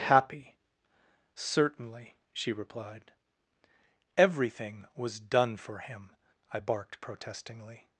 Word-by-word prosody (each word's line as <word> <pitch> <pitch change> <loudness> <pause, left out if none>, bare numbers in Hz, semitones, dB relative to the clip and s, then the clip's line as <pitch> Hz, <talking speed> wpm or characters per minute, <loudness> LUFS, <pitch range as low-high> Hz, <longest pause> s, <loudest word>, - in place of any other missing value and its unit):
"Happy, 135 +1 +5 0.8
certainly," 120 -6 -1 0.2
she 120 - -2
replied. 110 0 -11 1.1
"Everything 120 - +4
was 120 -3 -5
done 115 +1 +3
for 100 +1 -12
him." 100 -7 -13 0.4
I - - -3
barked - - -4
protestingly. 115 0 -12
115 Hz, 90 wpm, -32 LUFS, 110-130 Hz, 1.1 s, Happy